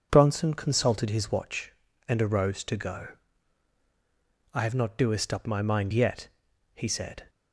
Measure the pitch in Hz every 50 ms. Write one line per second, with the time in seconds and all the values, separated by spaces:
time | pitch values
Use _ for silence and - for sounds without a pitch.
0 | _ _ - 147 143 147 - - - 160 151 - - 147 135 - - 127 110 -
1 | 120 104 104 110 101 - - 95 - - - - - - _ _ _ _ _ _
2 | _ - 123 113 113 101 107 101 95 98 95 - - - 113 98 - 92 92 -
3 | - - - _ _ _ _ _ _ _ _ _ _ _ _ _ _ _ _ _
4 | _ _ _ _ _ _ _ _ _ _ - 135 110 113 120 127 120 107 - -
5 | 135 113 110 101 - - 107 98 - 113 104 101 104 107 107 104 98 98 107 117
6 | 123 104 - - - - _ _ _ _ _ _ _ _ _ - - 110 - -
7 | 101 - - - - - _ _ _ _